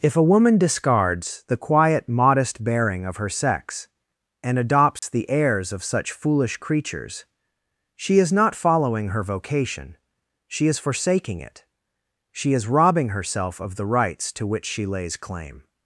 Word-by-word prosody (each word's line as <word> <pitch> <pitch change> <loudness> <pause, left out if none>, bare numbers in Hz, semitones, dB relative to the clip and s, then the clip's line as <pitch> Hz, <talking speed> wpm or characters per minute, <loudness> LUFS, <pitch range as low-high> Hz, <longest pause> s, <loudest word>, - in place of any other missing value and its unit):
If 150 +1 +1
a 165 - +6
woman 215 +6 +6
discards 115 - +1
the 125 -2 -3
quiet 155 -2 +3
modest 125 -1 +2
bearing 110 -5 -1
of 95 -1 -8
her 105 -1 -5
sex, 85 - -3 0.5
and 125 0 -2
adopts 140 +4 +2
the 115 -3 -4
airs 130 -10 0
of 100 -2 -9
such - - -3
foolish 145 -6 -1
creatures, 155 -2 -5 0.7
she 195 - 0
is 190 -2 +4
not 215 +2 +3
following 135 - +1
her 110 +3 -3
vocation, 100 - -5 0.5
she 150 - -2
is 155 -5 +1
forsaking 140 - -2
it; - - -18 0.7
she 140 -1 -2
is 125 -5 0
robbing 155 +2 +3
herself 90 -2 -5
of 95 -1 -10
the 100 - -6
rights 115 -5 -1
to 105 - -7
which 110 +2 -4
she 105 -3 -5
lays 90 -4 -6
claim. 80 -6 -13
120 Hz, 155 wpm, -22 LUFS, 100-150 Hz, 0.7 s, a